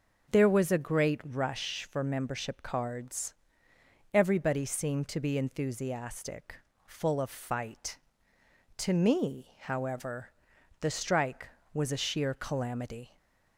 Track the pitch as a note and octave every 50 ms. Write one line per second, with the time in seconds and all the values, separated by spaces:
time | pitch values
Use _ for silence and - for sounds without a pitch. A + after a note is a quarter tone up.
0 | _ _ _ _ _ _ - G#3 G#3 G#3 F#3+ G3+ F#3 D#3 F#3+ E3 C#3+ - D#3 D#3
1 | D3+ D3+ D3+ - - D3 B2 C3+ C3+ C3 C3+ - - - - - - - - C#3+
2 | C#3 C#3 C#3 C3+ C3+ A#2+ C3+ - - - C3+ - - - - B2+ A#2+ A#2+ A#2+ B2
3 | B2 B2+ - - - - _ _ _ _ _ _ _ _ _ _ _ _ _ _
4 | _ _ - G#3 G3 F3+ G3 F3+ D3 D#3+ C#3+ C#3+ C#3 - - - - D3+ C#3+ C#3
5 | C#3+ - - D#3 C3+ D3 C#3 C#3 C3+ C3 _ - C#3 C3+ B2 - C3+ B2+ B2+ A#2
6 | A#2+ A#2 - - - - - A2+ _ - - - _ _ _ _ _ - - -
7 | - D#3+ D3+ C#3 C3+ - - - - - B2 A#2+ A#2+ A2+ A2+ _ - - - _
8 | _ _ _ _ _ _ _ _ _ _ _ _ _ _ - - - - F#3 F3
9 | F3 G#3 C#4+ F#4 C#4 C#3 C#3 C3 - _ _ _ - - C3 C3 C3 C3 B2+ B2
10 | - C3 A#2+ B2 B2 - _ _ _ _ _ _ _ _ _ _ - D#3 - -
11 | - - F#3+ D#3+ C#3+ C3 B2 - - - - _ _ _ - D3 D3 C3 C#3+ C3+
12 | - - - D#3 C#3+ C3+ C3 _ - - D3+ C3+ B2 A#2+ B2 A#2+ B2 - A#2 A#2
13 | A#2+ - _ _ _ _ _ _ _ _ _